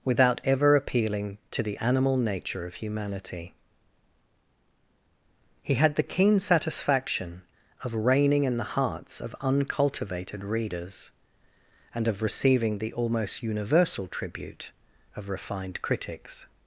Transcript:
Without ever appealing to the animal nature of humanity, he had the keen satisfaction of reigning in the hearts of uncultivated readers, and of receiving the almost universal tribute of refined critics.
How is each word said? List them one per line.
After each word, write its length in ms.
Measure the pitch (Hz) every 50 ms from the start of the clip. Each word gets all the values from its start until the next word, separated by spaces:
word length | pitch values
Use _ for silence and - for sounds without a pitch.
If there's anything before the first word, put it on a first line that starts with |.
| _
Without 380 | 131 120 120 127 123 120 - -
ever 320 | 135 135 131 143 147 147
appealing 640 | 139 - - - 123 110 107 104 101 101 104 98 - _ _
to 100 | - -
the 160 | 110 107 101
animal 400 | - 110 120 127 131 135 135 135
nature 500 | 131 120 110 98 90 - - - 92 87
of 100 | 90 -
humanity, 800 | - 110 107 104 107 104 101 101 95 - - 95 87 85 87 _ _ _ _ _ _ _ _ _ _ _ _ _ _ _ _ _ _ _ _ _ _ _ _ _ _ _ _ _ _ _ _ _ _ _ _ _ _ _ _ _ _
he 140 | _ - 139
had 220 | 117 151 151 147
the 100 | - 143
keen 320 | - - - 190 208 214 196
satisfaction 1040 | - - 180 156 - 165 - - - - 139 131 - - - - 95 85 85 90 _ _ _ _ _ _ _ _ -
of 100 | 123 113
reigning 520 | 110 107 123 131 143 143 143 147 143 143
in 120 | 131 123
the 180 | 117 107 - -
hearts 460 | 135 135 110 98 87 - - - -
of 140 | - 113 - -
uncultivated 1040 | - 135 135 139 139 - - - 143 143 - - 117 98 92 90 95 - - 98 101
readers, 680 | 98 110 117 113 101 90 87 87 92 - - - - _ _ _ _ _ _ _ _ _ _ _ _ _ _ _ _ -
and 100 | 120 113
of 160 | 113 101 95
receiving 560 | 110 104 - - - 135 131 123 113 110 107 101
the 160 | 110 110 -
almost 480 | 123 120 113 117 113 110 - - -
universal 640 | 117 110 107 107 104 104 143 170 180 - - - 95
tribute 640 | 90 - - - 90 - 85 82 85 85 _ - - _ _ _ _ _ _ _ _ _
of 140 | - 98 98
refined 520 | 98 90 - - 104 95 95 92 90 -
critics. 640 | - - 127 - - - 85 - _ - - - - _ _ _ _